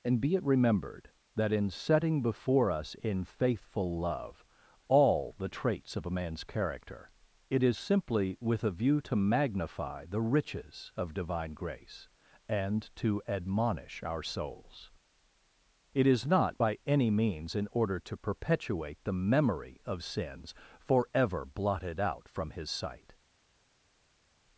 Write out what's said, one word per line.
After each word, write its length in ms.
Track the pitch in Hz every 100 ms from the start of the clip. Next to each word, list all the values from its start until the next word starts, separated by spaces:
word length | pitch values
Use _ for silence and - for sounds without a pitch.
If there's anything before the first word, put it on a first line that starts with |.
And 160 | 123 123
be 160 | 139
it 80 | 185
remembered 680 | 139 131 120 104 67 50 - _ _
that 180 | - 107
in 160 | 107 101
setting 520 | - - 156 160 156
before 500 | 117 - - 135 110
us 240 | 80 - -
in 200 | 110 95
faithful 760 | 90 - 127 120 - 110 90 85
love 440 | 85 71 57 - _ _ _ _ -
all 460 | 135 135 82 65 -
the 120 | 95
traits 460 | - 123 87 -
of 100 | 107
a 100 | 87
man's 280 | 90 87 80
character, 680 | - 110 90 65 - 58 - _ _ _ _
it 140 | 135
is 140 | 123 113
simply 600 | - 196 - 113 95 92
with 240 | 117 117
a 80 | 110
view 280 | 87 123 147
to 140 | -
magnify 920 | 110 98 120 143 98 80 - 71 69
the 160 | 80 104
riches 680 | 113 147 - 95 - - - -
of 160 | 87
divine 380 | 87 82 85 80
grace 540 | 78 87 65 - - - _ _ - -
and 400 | 104 98 107 -
to 260 | - 113 101 -
admonish 760 | 101 90 98 117 80 - -
our 220 | - 82
souls. 680 | - - 73 - - - - _ _ _ _ _ _ _ _ _ _
It 140 | 143 135
is 180 | 123
not 340 | 139 180 101 -
by 220 | 110 107 -
any 240 | 143 117
means 440 | 107 113 78 82
in 120 | 107 101
order 280 | 120 110 90
to 180 | - 95
perpetuate 840 | - - - 165 - 92 76 -
the 100 | -
memory 680 | 92 95 135 139 80 64 78
of 200 | - 95
sins 480 | - - 78 65 69 - - -
forever 680 | - 131 120 131 120 87
blotted 540 | 65 101 101 92 90 82
out 300 | 101 62 -
from 220 | - 80
his 200 | 82 78
sight. 440 | - 78 62 - - _ _ _ _ _ _ _ _ _ _ _ _ _